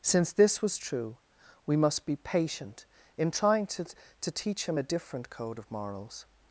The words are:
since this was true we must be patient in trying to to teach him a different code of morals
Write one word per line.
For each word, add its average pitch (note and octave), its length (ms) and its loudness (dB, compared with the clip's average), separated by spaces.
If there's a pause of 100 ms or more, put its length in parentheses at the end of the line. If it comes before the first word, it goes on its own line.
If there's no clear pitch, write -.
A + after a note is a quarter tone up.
since F3 300 2
this - 300 6
was G#3 140 -2
true A#2 420 -6 (480)
we D3+ 100 4
must D3+ 300 2
be D3+ 80 0
patient D3+ 720 -4 (300)
in E3 120 2
trying G#3 380 2
to - 180 -6 (360)
to E3+ 100 -4
teach - 340 -4
him D#3+ 140 0
a C#3 60 0
different C#3 480 -6
code A2+ 260 -8
of A2 140 -14
morals G2+ 560 -8 (240)